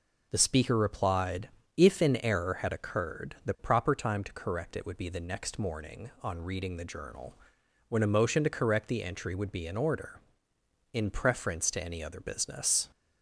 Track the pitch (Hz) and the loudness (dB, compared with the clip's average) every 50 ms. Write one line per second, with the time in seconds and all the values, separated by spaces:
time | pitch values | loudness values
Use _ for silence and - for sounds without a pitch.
0 | _ _ _ _ _ _ - 101 - - - 131 123 - 123 110 107 101 - - | _ _ _ _ _ _ 2 2 2 4 6 4 4 4 4 4 4 2 2 2
1 | 101 95 95 92 92 92 90 90 - - - _ _ _ _ - 170 196 - - | 2 4 4 2 0 -2 -4 -6 -6 -10 -16 _ _ _ _ 8 8 8 8 6
2 | 175 147 117 - - 117 104 87 87 92 92 - - 92 - - - - - - | 4 4 4 2 2 2 2 2 2 -2 -2 -2 -2 -4 -4 -4 -8 -4 -4 -4
3 | 87 78 - - - - - - - - - _ - - 123 117 - - 139 - | -4 -4 -6 -8 -10 -10 -12 -8 -4 -4 -4 _ 2 4 4 4 4 2 0 2
4 | - 117 104 101 101 - - - - - 90 85 85 - - 90 - - 90 - | 0 0 0 0 -2 -6 -12 -6 -4 -4 -4 -4 -4 -6 -8 -8 -6 -6 -8 -6
5 | 90 87 87 90 85 87 95 98 - - - - 104 90 78 80 78 80 78 82 | -6 -6 -6 -6 -6 -6 -6 -6 -6 -8 -4 -4 -4 -4 -4 -6 -10 -12 -12 -12
6 | 110 123 - - - 110 90 85 82 92 95 92 92 95 90 85 87 - - 78 | -14 -14 -14 -8 -8 -6 -6 -6 -6 -4 -4 -4 -4 -4 -6 -6 -8 -10 -10 -10
7 | 73 64 - 65 64 64 - - - - _ _ _ _ _ _ _ _ 117 110 | -10 -10 -12 -12 -14 -14 -14 -18 -20 -20 _ _ _ _ _ _ _ _ 2 4
8 | 110 104 101 104 117 123 - 160 151 143 - - - 113 107 107 - - 127 110 | 4 6 6 6 4 6 4 2 2 2 0 0 2 4 2 2 2 -2 -4 -4
9 | 95 90 87 - - - 90 92 104 98 - 92 82 82 92 110 139 160 135 - | -2 -6 -8 -6 -6 -6 -4 -4 -4 -4 -4 -6 -6 -4 -2 -2 0 0 0 -2
10 | - - - - _ _ _ _ _ _ _ _ _ _ _ _ _ _ - 117 | -6 -14 -14 -20 _ _ _ _ _ _ _ _ _ _ _ _ _ _ -2 -2
11 | 107 98 - - - 127 120 - - 107 85 82 - - - - 82 87 85 82 | -2 0 -2 2 2 2 2 2 -4 -4 -2 0 -2 -2 -2 -4 -6 -6 -6 -6
12 | 78 78 - - - - - - - - - - - - - - - - _ _ | -8 -8 -10 -8 -10 -8 -4 -4 -4 -6 -6 -4 0 0 2 0 0 -4 _ _
13 | _ _ _ _ | _ _ _ _